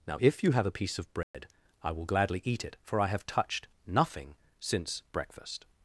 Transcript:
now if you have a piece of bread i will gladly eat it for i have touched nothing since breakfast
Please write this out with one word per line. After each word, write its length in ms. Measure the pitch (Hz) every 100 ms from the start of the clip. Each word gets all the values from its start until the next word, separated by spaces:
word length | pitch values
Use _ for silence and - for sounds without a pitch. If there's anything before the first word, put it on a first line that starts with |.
| -
now 120 | 78
if 240 | 123 -
you 80 | 190
have 140 | 123 98
a 60 |
piece 260 | - 95 -
of 140 | -
bread 320 | - 85 - - _ _ _
i 80 | 80
will 140 | 80
gladly 360 | 85 98 98 90
eat 220 | 127 120
it 120 | - -
for 160 | - 107
i 80 | 98
have 200 | 101 -
touched 400 | - - - - _
nothing 500 | - 98 165 - 69 - _ _
since 440 | - 98 80 - _
breakfast 540 | - 71 - - - - _